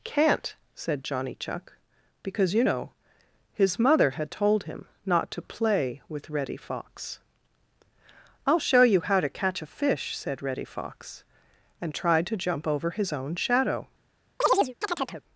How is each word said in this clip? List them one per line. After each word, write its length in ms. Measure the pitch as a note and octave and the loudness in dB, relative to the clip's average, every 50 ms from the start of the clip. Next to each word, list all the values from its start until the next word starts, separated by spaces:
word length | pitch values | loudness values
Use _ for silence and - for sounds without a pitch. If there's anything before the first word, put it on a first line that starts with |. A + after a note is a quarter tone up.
| _ | _
"Can't," 520 | - - D4 D#4 D4+ F3 - - - - _ _ _ _ | -4 0 2 4 4 2 0 -2 -12 -14 _ _ _ _
said 300 | - - - D3+ C#3 C3+ | -8 -4 -4 -4 -4 -4
Johnny 320 | - C#3+ B2+ C3+ C3 A#2+ | -4 -4 -2 -2 -4 -6
Chuck, 420 | _ - - - - _ - - _ _ _ _ _ _ _ _ _ - | _ -6 -6 -6 -6 _ -14 -20 _ _ _ _ _ _ _ _ _ -10
because 320 | G3 F3+ - G3 F3 F#3 | -6 0 0 0 2 2
you 80 | A3 | 2
know, 320 | C4 G#3 C3+ B2 - - _ _ _ _ _ _ _ _ _ _ _ _ _ | 2 2 0 0 -4 -8 _ _ _ _ _ _ _ _ _ _ _ _ _
his 240 | - G3+ F#3+ - | 2 2 2 2
mother 340 | - A3+ C4 D#4 C4 D#3+ C3+ | 2 4 4 6 6 4 2
had 200 | B2+ E3 F3 - | 2 -2 -6 -6
told 320 | - - G#3 G#3 G#3+ G#3 - | -2 0 2 2 2 2 0
him 240 | D#3+ - - - _ _ _ _ | -4 -8 -10 -10 _ _ _ _
not 240 | F#3+ F3 E3+ - - | 0 0 0 0 -2
to 100 | - - | -8 -10
play 600 | - _ - - A3+ A3 G#3 F3 C#3 B2+ A#2+ C#3 _ | -10 _ -6 -2 0 0 2 2 0 -2 -4 -8 _
with 220 | _ D#3 D3 - - | _ -10 -10 -8 -4
Reddy 260 | D3+ D3 C#3 - - | -4 -4 -2 -4 -6
Fox. 640 | C#3 - - C3+ A#2 - _ _ - - - - - _ _ _ _ _ _ _ _ _ _ _ _ _ _ _ _ _ - - - - - _ _ _ | -10 -6 -8 -8 -8 -8 _ _ -14 -14 -12 -14 -16 _ _ _ _ _ _ _ _ _ _ _ _ _ _ _ _ _ -20 -20 -20 -20 -20 _ _ _
"I'll 160 | C4+ D#4 F4 - | 2 2 2 2
show 200 | - - B3 B3+ | 4 6 6 8
you 180 | A#3+ G#3 F3 | 8 6 2
how 180 | - F3 G3+ F#3+ | 4 2 2 2
to 100 | E3 C#3+ | 2 0
catch 320 | _ - G3+ F#3+ F#3 - | _ -2 -2 -2 -2 -4
a 60 | D#3+ | -10
fish," 500 | - - - C#4+ C#4+ E3+ C#3 - - - | -10 -6 -2 2 2 2 0 -2 -8 -8
said 240 | - - E3 C#3 C3+ | -6 -4 -4 -4 -2
Reddy 220 | C#3 C3+ C3 C#3 - | -2 -4 -4 -4 -6
Fox, 600 | - - - - - - _ - - - - _ _ _ _ _ _ _ _ _ _ _ _ | -6 -6 -8 -8 -8 -10 _ -18 -18 -18 -18 _ _ _ _ _ _ _ _ _ _ _ _
and 120 | F3 D#3+ - | -6 -6 -6
tried 340 | - - F3 E3 D#3+ F3 | -2 2 4 4 4 2
to 100 | - A3+ | 0 -4
jump 280 | F#3 - F#3 E3 D3 - | -2 -2 -2 -2 -2 0
over 260 | D#3+ D3+ C#3+ D#3 E3+ | 0 0 0 0 -2
his 200 | - G#3 G3+ - | -2 -2 -2 -2
own 240 | D3+ C3 C3 C#3+ F3 | -2 -4 -4 -4 -4
shadow. 540 | E3 - - A#3+ B3+ C4+ G3+ C3 A2 - _ _ _ _ _ _ _ _ _ _ _ C#5 - B4 G4 G4+ B3+ B3 _ A4+ - F4 - C4 - G3 D3 _ _ _ | -4 -2 0 2 2 2 0 -2 -2 -6 _ _ _ _ _ _ _ _ _ _ _ 2 2 4 2 2 0 -2 _ -4 -4 -2 -4 -4 -4 -6 -12 _ _ _